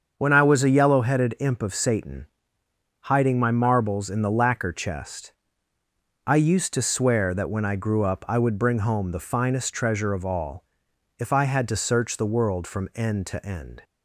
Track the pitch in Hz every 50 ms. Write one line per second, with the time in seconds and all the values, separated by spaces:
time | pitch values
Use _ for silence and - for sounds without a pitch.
0 | _ _ _ _ 139 143 143 143 147 143 147 127 135 139 131 139 143 143 143 131
1 | 113 123 139 127 127 120 120 _ 135 139 127 - 113 98 - - - 131 113 98
2 | - 69 67 67 69 _ _ _ _ _ _ _ _ _ _ _ _ _ _ _
3 | _ - 135 139 135 135 127 123 120 117 117 120 120 123 123 123 113 107 101 101
4 | 98 92 95 110 107 101 107 117 120 123 120 - - 90 82 - - 98 80 69
5 | - - - - - - _ _ _ _ _ _ _ _ _ _ _ _ _ _
6 | _ _ _ _ _ - 139 156 156 160 180 190 170 - - 131 120 - - -
7 | 127 127 120 110 98 92 90 98 95 76 104 110 107 101 101 98 98 107 107 110
8 | 104 95 95 - - - 113 120 120 120 107 95 117 120 120 113 101 117 110 104
9 | 95 90 85 87 - - - 120 123 127 131 131 - - - - 127 113 110 101
10 | 107 104 98 92 90 95 92 87 78 71 69 - _ _ _ _ _ _ _ _
11 | _ _ _ _ 120 - 139 139 143 131 135 135 123 110 113 98 - - 120 120
12 | 120 - - - 110 104 110 120 117 107 95 90 85 - - 101 95 - _ 117
13 | 113 113 104 101 92 - - 90 - 101 95 80 67 62 60 58 - _ _ _